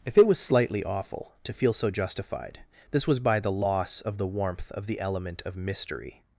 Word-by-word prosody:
If - - -8
it 205 - +13
was 195 -4 +5
slightly 120 -5 +3
awful 95 0 -6
to - - -6
feel 125 -3 +3
so 110 -1 0
justified, 95 -1 -5 0.3
this 145 -2 +1
was 145 -5 +3
by 115 -3 +4
the 105 -2 -1
loss 95 -1 0
of 110 -2 -5
the 100 -2 -2
warmth 95 -3 -4
of 100 - -8
the 110 -1 -3
element 95 -2 -4
of 95 0 -8
mystery. 95 +1 -6
100 Hz, 205 wpm, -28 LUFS, 95-115 Hz, 0.3 s, it